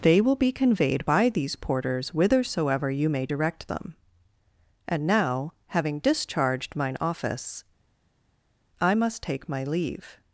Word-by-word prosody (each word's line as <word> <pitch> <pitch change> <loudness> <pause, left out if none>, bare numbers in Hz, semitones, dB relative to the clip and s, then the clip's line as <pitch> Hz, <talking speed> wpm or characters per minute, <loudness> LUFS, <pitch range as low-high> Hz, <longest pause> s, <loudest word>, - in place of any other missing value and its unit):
They 165 +3 +7
will 260 +6 +4
be 260 -1 +3
conveyed 165 - +2
by 210 +11 +5
these 165 - -2
porters 130 -1 -2
whithersoever 165 - +2
you 145 +3 0
may 130 -3 -1
direct 155 +3 -2
them. 185 -7 -8 0.9
And 160 -3 -2
now, 165 -8 +1 0.2
having 155 -4 -1
discharged 135 - 0
mine 135 -2 -2
office, 125 -8 -4 1.2
I 180 +3 +4
must 225 0 0
take 140 0 -6
my 135 -2 -4
leave." 160 +4 -4
155 Hz, 135 wpm, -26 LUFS, 135-195 Hz, 1.2 s, They